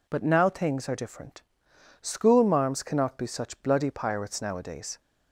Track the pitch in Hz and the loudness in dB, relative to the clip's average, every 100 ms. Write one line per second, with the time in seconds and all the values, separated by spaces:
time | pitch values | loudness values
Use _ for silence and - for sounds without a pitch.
0 | _ 147 147 165 185 - 170 135 - 127 | _ -4 2 4 2 2 -2 -2 -6 -8
1 | 117 - - - _ _ _ _ - _ | -8 -12 -18 -18 _ _ _ _ -20 _
2 | - - 220 247 220 151 135 135 - 151 | -12 2 6 6 6 4 2 -4 -2 -2
3 | 131 - 123 - 117 - 131 139 143 - | -2 -4 -8 -6 -10 -6 0 2 2 -2
4 | 117 104 101 - 104 92 90 76 - - | -4 -2 -6 -6 -6 -6 -8 -12 -12 -14
5 | _ _ _ | _ _ _